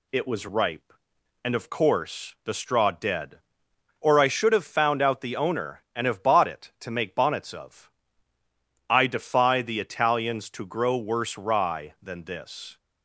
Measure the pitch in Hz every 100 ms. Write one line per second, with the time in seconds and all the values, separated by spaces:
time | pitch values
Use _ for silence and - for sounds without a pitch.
0 | _ 131 127 110 101 104 98 80 _ _
1 | _ _ _ _ 123 120 - - 156 98
2 | 78 - - _ - 107 - 123 104 90
3 | 107 87 71 - _ _ _ _ _ _
4 | 156 147 135 - 220 214 - - 151 143
5 | 139 127 120 120 160 151 73 76 _ 120
6 | 123 101 131 160 110 69 - _ - 117
7 | 104 - 139 123 - 85 67 - _ _
8 | _ _ _ _ _ _ _ _ - 120
9 | 131 110 - 131 123 127 117 110 98 -
10 | 117 117 113 113 - - 95 110 123 127
11 | 107 117 113 - 101 107 90 80 76 _
12 | 92 87 85 85 65 - - - _ _